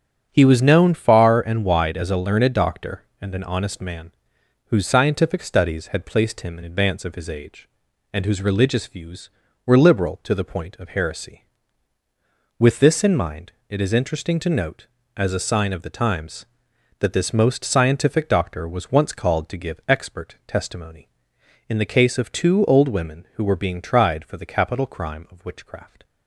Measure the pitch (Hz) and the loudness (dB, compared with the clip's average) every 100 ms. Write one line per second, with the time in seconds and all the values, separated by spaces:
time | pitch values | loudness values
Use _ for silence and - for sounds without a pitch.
0 | _ _ _ - 135 123 135 160 180 165 | _ _ _ 4 6 6 6 6 6 2
1 | - 110 113 117 110 113 98 85 80 85 | 4 6 6 4 0 -2 2 2 0 -4
2 | 90 92 92 104 127 113 87 - 87 90 | -2 -2 0 2 2 2 -2 -4 -12 -12
3 | _ _ 98 92 95 92 98 - 92 82 | _ _ -10 -8 -4 -4 -4 -6 -10 -10
4 | 82 _ _ _ _ _ _ 110 95 127 | -14 _ _ _ _ _ _ -2 2 2
5 | 143 147 160 180 - - 85 82 - 95 | 2 0 -2 -2 0 0 0 -6 -8 -8
6 | - 110 113 - 90 85 85 87 98 85 | -2 -2 -2 -4 -12 -12 -10 -2 -2 -2
7 | 90 87 82 76 73 - _ _ _ _ | -10 -10 -10 -10 -12 -20 _ _ _ _
8 | _ 101 95 98 101 98 135 120 - 92 | _ -4 -2 -2 0 0 0 -2 -6 -14
9 | 82 85 - _ _ _ - 127 165 113 | -14 -16 -20 _ _ _ 4 6 6 4
10 | 82 80 - 98 90 95 85 - 92 98 | -2 -6 -6 -4 -4 -8 -10 -16 -8 -4
11 | 85 - - - _ _ _ _ _ _ | -4 -6 -16 -20 _ _ _ _ _ _
12 | _ _ _ _ _ _ 117 - 147 - | _ _ _ _ _ _ 4 6 2 4
13 | 208 165 85 76 90 _ _ 101 98 113 | 0 0 -2 -8 -18 _ _ -4 0 0
14 | 131 151 - 165 180 139 80 - _ _ | -2 -6 -4 -2 0 -2 -4 -10 _ _
15 | _ - 98 92 - 110 101 90 80 - | _ -4 -2 -2 -2 -2 0 -4 -10 -4
16 | 117 85 80 - - _ _ _ _ _ | -2 -2 -8 -16 -20 _ _ _ _ _
17 | 98 95 90 110 113 - - 135 127 139 | -2 0 -2 2 0 0 -2 2 2 2
18 | 143 165 - 92 - 90 82 90 - 135 | 0 -2 0 -2 0 -8 -8 -8 0 0
19 | 151 - 92 82 78 85 85 78 - 135 | 0 -2 0 0 -4 -10 -10 -8 -2 -2
20 | - - - - - 104 - 90 82 80 | -2 -14 -16 -20 -6 -6 -6 -12 -14 -18
21 | _ _ _ _ _ _ _ 110 107 131 | _ _ _ _ _ _ _ -4 0 2
22 | 123 - 120 - 170 190 202 135 143 98 | 2 2 -6 -2 0 2 4 4 4 -2
23 | 82 - - - 101 92 95 90 - 123 | -6 -12 -16 -6 -2 -2 -4 -6 0 2
24 | 98 78 - 87 90 - 92 123 135 - | 2 -2 -10 -16 -6 -4 -2 -4 -6 -6
25 | 80 78 80 90 90 - - 82 - _ | -10 -10 -16 -16 -14 -16 -18 -18 -18 _
26 | _ _ | _ _